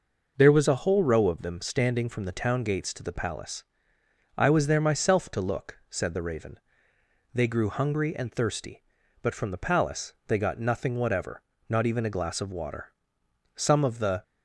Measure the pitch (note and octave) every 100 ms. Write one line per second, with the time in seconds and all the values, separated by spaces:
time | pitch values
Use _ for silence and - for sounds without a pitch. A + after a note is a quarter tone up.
0 | _ _ _ - C#3+ D3+ D3 C3 F#3+ G3+
1 | D3+ A2+ G2 D#2+ F2 F2 - - B2 A#2+
2 | A#2 - F#2 - B2 B2+ G#2+ F#2+ - -
3 | - - F2+ C#2 - - _ _ _ _
4 | _ _ _ - C3 D#3 C#3+ D#3 D#3 D3
5 | - F#3 - G#2+ F#2+ F#2 - - _ -
6 | F#2+ F2 E2+ D#2 - - _ _ _ _
7 | _ _ _ A#2+ A#2+ A#2 G#2 - C#3+ D3+
8 | D3+ - A#2+ - A2+ - - - _ _
9 | _ _ A#2 - A2 F2+ - F3 D#2+ -
10 | - _ - G#2+ G2+ - A#2 A2+ C3+ A#2+
11 | A#2+ F#2+ D2 - _ _ _ A2+ A#2 A#2
12 | A2+ F#2+ E2+ - G2 F2+ D2+ - - _
13 | _ _ _ _ _ - - D3 C#3 A#2
14 | G#2 F#2 _ _